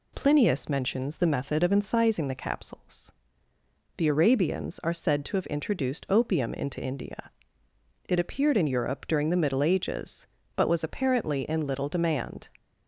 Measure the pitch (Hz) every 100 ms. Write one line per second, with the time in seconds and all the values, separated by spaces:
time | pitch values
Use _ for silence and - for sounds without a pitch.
0 | _ - 277 302 196 127 - 139 127 131
1 | 131 - 170 139 131 151 175 202 208 233
2 | 226 208 139 131 - - - - _ -
3 | - _ _ _ _ _ _ _ _ -
4 | 156 143 180 247 170 78 160 - 165 170
5 | - 147 147 196 - 147 - 196 131 143
6 | - 208 240 165 117 - 143 - 131 135
7 | - - - _ _ _ _ _ _ _
8 | - 180 175 - 294 233 151 127 123 139
9 | - 151 151 180 151 131 151 185 - 60
10 | - - - _ _ - 120 165 156 -
11 | 262 254 - 139 - 160 143 135 143 175
12 | 165 143 - - - _ _ _